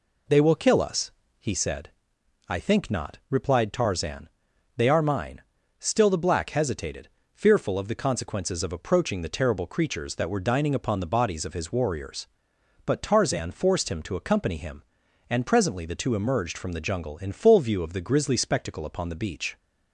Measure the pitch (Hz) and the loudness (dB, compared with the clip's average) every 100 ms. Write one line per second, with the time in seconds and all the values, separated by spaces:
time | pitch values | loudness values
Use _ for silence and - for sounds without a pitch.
0 | _ _ _ 143 151 160 254 170 73 - | _ _ _ 6 6 4 4 4 2 -4
1 | - _ _ _ - 95 - 71 - _ | -8 _ _ _ -4 -2 -2 -4 -10 _
2 | _ _ _ _ - 90 - 208 - 95 | _ _ _ _ -6 -4 2 0 2 -4
3 | 71 - _ 131 - 131 110 - 113 87 | -4 -12 _ -2 2 2 2 0 -2 0
4 | 78 71 80 _ _ _ _ - 120 160 | -4 -8 -16 _ _ _ _ 0 4 4
5 | 151 131 69 69 _ _ _ _ - - | 2 -2 -4 -12 _ _ _ _ -4 4
6 | 208 185 175 135 82 147 147 107 78 69 | 4 4 2 0 0 -2 -2 -2 -6 -10
7 | - _ _ _ 208 208 - 95 98 110 | -16 _ _ _ 4 4 2 -2 -2 -2
8 | 135 120 - 104 87 87 87 85 - 180 | -2 -2 -4 -6 -4 -4 -4 -6 2 2
9 | 165 95 82 - 131 95 87 - 160 - | 2 -4 -6 0 0 0 -4 -2 -2 -4
10 | 71 - 85 101 92 127 151 135 - 101 | -8 -4 -4 -2 0 0 0 0 0 -2
11 | 85 113 120 78 82 87 80 120 120 80 | 0 0 0 -2 -6 -6 -4 -2 -2 -4
12 | 67 - - _ _ _ _ _ - 120 | -8 -12 -16 _ _ _ _ _ -4 -4
13 | - 214 170 85 85 - 185 185 - 82 | 2 2 2 -2 -6 0 0 2 -2 -6
14 | - 90 - 214 110 80 78 69 _ _ | -6 -8 0 0 0 -4 -8 -14 _ _
15 | _ _ _ 120 123 240 180 90 82 87 | _ _ _ -4 2 2 2 -2 -6 -4
16 | 139 107 110 131 82 - 95 82 80 92 | -2 0 0 0 -2 -6 -6 -4 -4 -4
17 | 80 73 95 - 220 220 113 98 80 95 | -6 -8 -8 2 6 6 6 -2 -2 -6
18 | 87 143 - 120 - 135 - - 76 - | 0 0 2 -2 0 -4 -4 -8 -8 -6
19 | 87 80 107 73 - - _ _ _ | -6 -4 -6 -6 -10 -10 _ _ _